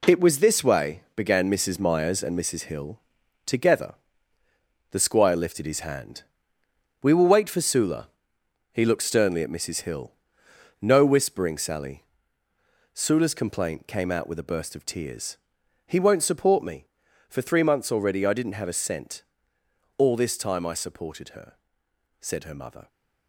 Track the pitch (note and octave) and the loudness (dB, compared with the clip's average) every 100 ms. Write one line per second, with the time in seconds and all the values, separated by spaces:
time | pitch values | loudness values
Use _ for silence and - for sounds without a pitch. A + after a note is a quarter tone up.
0 | - F3 F3 C#3 G#3+ G#3+ C3 F2+ D2 D#2+ | 4 6 4 4 2 4 2 2 0 -8
1 | _ - G2+ F#2+ F#2 G2 - F2+ F2+ D#2+ | _ -6 0 2 2 0 -2 0 0 0
2 | D#2+ F#2+ - F2 E2+ E2 - D#2 C#2+ - | 0 -4 -4 -4 -4 -8 -10 -10 -10 -14
3 | _ _ _ _ - B2+ F3+ D#3 - - | _ _ _ _ -6 0 2 2 -2 -16
4 | _ _ _ _ _ _ _ _ _ G2 | _ _ _ _ _ _ _ _ _ -4
5 | - A2+ G2 F2 E2+ - D#2 D2+ D#2+ C#2 | 0 4 4 4 -2 -6 -8 -8 -8 -10
6 | G#1 - _ _ _ _ _ _ _ _ | -12 -20 _ _ _ _ _ _ _ _
7 | C#3 E3 F3 G#3 G#3 F3+ - C3 G2 B1+ | 2 6 8 6 4 -4 0 2 0 -2
8 | - _ _ _ _ _ _ - A2+ A2 | -10 _ _ _ _ _ _ 0 2 2
9 | - A#2 G2+ E2+ D2 E2+ - E2 - D2 | 0 2 2 0 -4 -6 -8 -8 -8 -8
10 | A#1+ _ _ _ _ - - _ G#2 C3+ | -10 _ _ _ _ -20 -20 _ 4 6
11 | C#3+ C#3 - - F2 D#2 - D#2 C#2 C#2 | 6 4 0 -2 -4 -4 -6 -6 -8 -12
12 | _ _ _ _ _ _ _ _ _ - | _ _ _ _ _ _ _ _ _ -8
13 | - D#3 D#3+ - A2 - E2+ D#2 - G2+ | 0 2 2 0 -4 -2 -4 -4 -8 -4
14 | F2+ F2 - E2 D#2 E2 - - - F#2+ | -2 -4 -4 -10 -6 -6 -6 -12 -10 -8
15 | D2 A1+ - - _ _ _ _ _ F3+ | -10 -10 -12 -14 _ _ _ _ _ 2
16 | G3 F#3+ - D3+ F#3+ F#3+ F2 D2 _ _ | 4 2 0 0 2 2 -2 -12 _ _
17 | _ _ _ - - E3+ D#3+ C#3+ - A2+ | _ _ _ -8 0 2 2 0 0 -2
18 | G2+ G2 G2+ G#2+ A#2 G2 F2+ - - D#2+ | 0 0 0 -2 -4 -6 -8 -6 -6 -8
19 | A#1 - _ _ _ _ _ _ _ - | -8 -18 _ _ _ _ _ _ _ 2
20 | C3+ A#2+ A#2+ - G#2+ F2+ E2+ E2 - - | 2 4 -2 -2 -4 -4 -4 -6 -10 -10
21 | E2 D#2 C#2+ - - _ _ _ _ _ | -12 -12 -18 -18 -20 _ _ _ _ _
22 | _ _ - D#2+ E2 C#2+ B1 - - _ | _ _ -10 -8 -10 -14 -16 -18 -20 _
23 | _ _ | _ _